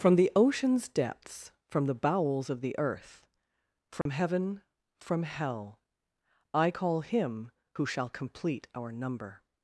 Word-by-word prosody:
From 180 -1 +9
the 180 +1 +7
ocean's 255 +3 +5
depths, - - -4 0.2
from 150 -4 +2
the 140 - +1
bowels 140 0 +1
of 130 -4 -3
the 130 -1 -2
earth, 140 -5 -4 0.6
from 145 - -3
heaven, 180 +6 -1 0.4
from 170 -2 -1
hell 130 -10 -5 0.8
I 160 +3 +5
call 170 -2 0
him 125 - -2 0.2
who 150 - +1
shall 130 -3 -2
complete 130 +2 -5
our 120 -2 -8
number." 115 -5 -7
150 Hz, 135 wpm, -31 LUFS, 125-180 Hz, 0.8 s, From